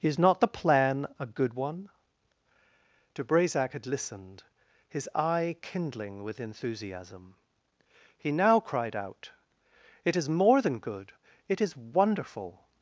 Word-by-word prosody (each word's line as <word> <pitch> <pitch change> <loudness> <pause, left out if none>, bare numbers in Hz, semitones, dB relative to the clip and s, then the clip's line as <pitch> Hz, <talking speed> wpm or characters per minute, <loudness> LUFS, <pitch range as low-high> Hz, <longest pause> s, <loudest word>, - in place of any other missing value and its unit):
Is 155 -2 +1
not 185 +1 +6
the 235 - +6
plan 135 -6 +3
a 140 - -5
good 125 +1 -2
one?" 150 +10 -6 1.2
De - - -6
Brésac 155 -6 +2
had - - -10
listened, 95 -8 -7 0.4
his - - -7
eye 165 +1 0
kindling 110 - -7
with 110 +5 -9
enthusiasm. 100 -5 -9 0.8
He 150 - -3
now 215 +8 +6
cried 120 - -4
out, 100 -2 -9 0.7
"It 170 +1 +2
is 160 -4 0
more 210 +12 +6
than 125 - -1
good, 100 -1 -10 0.3
it 195 +2 -1
is 185 -8 0
wonderful! 120 - -1
135 Hz, 130 wpm, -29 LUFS, 110-170 Hz, 1.2 s, not